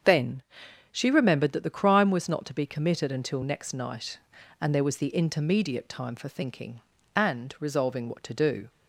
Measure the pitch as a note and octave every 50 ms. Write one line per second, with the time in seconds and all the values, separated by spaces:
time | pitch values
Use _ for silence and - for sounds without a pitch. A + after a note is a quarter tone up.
0 | _ G3 F3+ C#3+ B2 B2 C3 C3 _ _ - - - - - - _ _ - -
1 | - B3 C4+ D#4 B3 G3 D#3+ C#3+ D3 C#3+ - D#3 - D#3+ - - - G3+ G3 G3+
2 | G3+ G3 F#3+ F3 - - D#3+ - - - C3+ D3+ D3 - - D3+ D3+ F3 E3+ -
3 | D#3 C3+ C#3 B2+ B2+ - D3 C3+ B2+ C#3 C#3+ - - - - B2+ B2 B2 A#2+ A2+
4 | - - - - _ _ _ - - - - _ - D3+ C#3+ C#3+ C#3 C#3+ C3+ -
5 | D3 C#3 - E3+ E3 D#3 - D#3 D3 D#3 F#3 G#3+ G3+ D#3+ B2 A#2 - _ - -
6 | B2+ B2 A#2 - - C#3 - - C#3 B2+ - - A#2 - A#2+ A#2 _ _ _ _
7 | _ _ _ G3 G#3+ F#3+ C3+ A#2+ A#2+ C3+ - - D3+ D3+ C#3 D3 C3 B2+ A#2+ B2+
8 | A#2 A#2 - - - - A#2 - D3+ D3+ A#2+ G#2 G2 A#2+ _ _ _